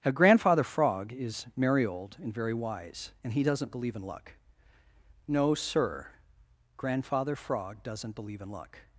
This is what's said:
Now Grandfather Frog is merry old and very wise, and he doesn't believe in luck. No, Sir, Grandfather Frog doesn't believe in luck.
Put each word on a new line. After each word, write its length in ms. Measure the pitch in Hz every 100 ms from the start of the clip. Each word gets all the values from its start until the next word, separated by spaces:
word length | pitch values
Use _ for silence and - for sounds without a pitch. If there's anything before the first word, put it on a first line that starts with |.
Now 80 | 139
Grandfather 520 | 131 185 220 190 165
Frog 500 | 131 - 143 95 101
is 340 | 127 120 107 120 131
merry 280 | 131 139
old 320 | 113 90 101 -
and 100 | 139
very 220 | 110 113
wise, 580 | 117 113 98 85 - - _
and 120 | 120
he 80 | 120
doesn't 280 | 143 143 135
believe 260 | 123 120 107
in 60 |
luck. 300 | 95 80 - - _ _ _ _ _ _ _ - -
No, 260 | 143 143
Sir, 540 | 151 - 165 113 69 - - _ _ - _ _ -
Grandfather 580 | 131 131 - 135 135 143
Frog 480 | - 123 95 104
doesn't 320 | 117 110 113 107
believe 240 | 104 101
in 100 | 98
luck. 300 | 98 65 - -